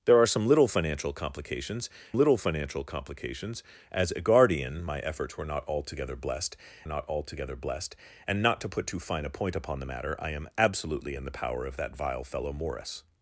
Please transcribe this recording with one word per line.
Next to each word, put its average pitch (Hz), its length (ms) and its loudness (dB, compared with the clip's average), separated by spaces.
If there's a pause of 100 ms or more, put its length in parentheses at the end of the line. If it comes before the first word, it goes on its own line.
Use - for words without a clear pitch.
There 120 140 10
are 117 60 10
some 110 220 2
little 143 200 8
financial 76 460 0
complications 73 760 -6 (300)
little 139 200 6
financial 73 480 -2
complications; 71 760 -8 (300)
as 90 220 0
a - 80 -4
guardian, 85 600 6
my 73 200 -4
efforts 71 360 -4
were 80 80 -6
not 73 220 -4
altogether 71 480 -4
blessed 65 400 -6 (320)
not 76 220 -6
altogether 71 480 -4
blessed; 67 400 -6 (320)
and 101 140 0
not 113 200 2
to 104 80 -6
put - 180 -2
too 90 120 -4
fine 80 280 -2
a - 20 -4
point 92 260 -2
upon 71 240 -4
the 67 60 -6
matter, 65 340 -6
I 78 120 -4
am 73 260 -8
absolutely 80 560 0
in 67 120 -8
the 67 60 -6
power 64 360 -4
of 67 100 -8
that 69 180 -4
vile 65 280 -4
fellow, 69 300 -6
Morris. 73 500 -6 (180)